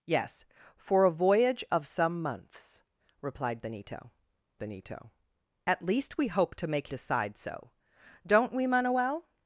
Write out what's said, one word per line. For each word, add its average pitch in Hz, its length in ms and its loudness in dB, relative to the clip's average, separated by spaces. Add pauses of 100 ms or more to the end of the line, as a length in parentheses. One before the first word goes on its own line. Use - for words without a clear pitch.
"Yes, 143 400 -2 (320)
for 190 260 4
a 185 80 8
voyage 202 600 4
of 156 160 0
some 170 340 0
months," - 640 -8 (380)
replied 123 400 -4
Benito 113 500 -10 (460)
Benito. 107 540 -12 (540)
"At 180 180 0
least 226 340 -2
we 285 100 0
hope 180 280 0
to 165 120 -6
make 151 200 -2
decide 120 500 -4
so. - 360 -8 (540)
Don't 226 260 4
we, 262 140 0
Manoel?" 254 600 0 (180)